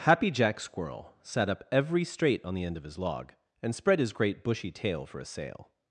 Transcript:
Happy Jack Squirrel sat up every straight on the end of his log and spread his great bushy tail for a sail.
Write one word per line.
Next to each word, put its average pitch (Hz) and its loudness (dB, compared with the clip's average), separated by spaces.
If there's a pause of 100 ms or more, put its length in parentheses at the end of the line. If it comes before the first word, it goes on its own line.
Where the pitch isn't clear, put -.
Happy 170 6
Jack 113 2
Squirrel - -8
sat 107 0
up 95 -2
every 156 2
straight 151 0
on 90 -4
the 92 -2
end 85 -2
of 78 -8
his 76 -12
log 73 -4 (280)
and 117 -2
spread 190 2
his 117 0
great 104 0
bushy 107 -2
tail 80 -4
for 73 -12
a 65 -10
sail. - -12 (160)